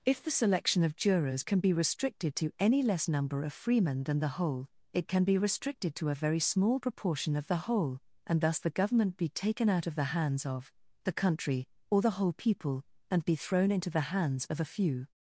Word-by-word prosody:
If 260 0 +1
the 315 - -3
selection 190 - +3
of 160 -2 0
jurors 155 -10 +1
can 195 - +1
be 185 0 +3
restricted 165 - -1
to 155 -1 0
any 230 +8 +5
less 205 - +1
number 140 -2 -1
of 150 -1 -5
freemen 175 - +1
than 150 +1 0
the 150 +3 -2
whole, 135 -6 -2 0.3
it 175 -2 -1
can 185 +1 +3
be 195 +1 +4
restricted 205 - -1
to 155 - -1
a 145 - -1
very 155 +3 0
small 200 - +3
proportion 180 - -2
of 150 0 -4
the 175 +1 -1
whole; 160 - 0 0.2
and 165 -1 +1
thus 160 -1 +2
the 170 - -1
government 195 +2 +2
be 170 -3 -1
taken 215 - 0
out 175 -3 +1
of 160 - -7
the 145 +2 -1
hands 145 -4 -1
of" 130 0 -6 0.3
the 190 - 0
country," 150 -8 0 0.2
or 200 -1 +5
the 225 -3 +2
whole 190 -3 0
people, 150 - -2 0.3
and 175 -4 +1
be 170 - +2
thrown 185 +5 +1
into 180 -2 -1
the 160 +2 -1
hands 140 -9 0
of 155 +1 -4
a - - +1
few. 145 - -2
170 Hz, 215 wpm, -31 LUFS, 150-195 Hz, 0.3 s, any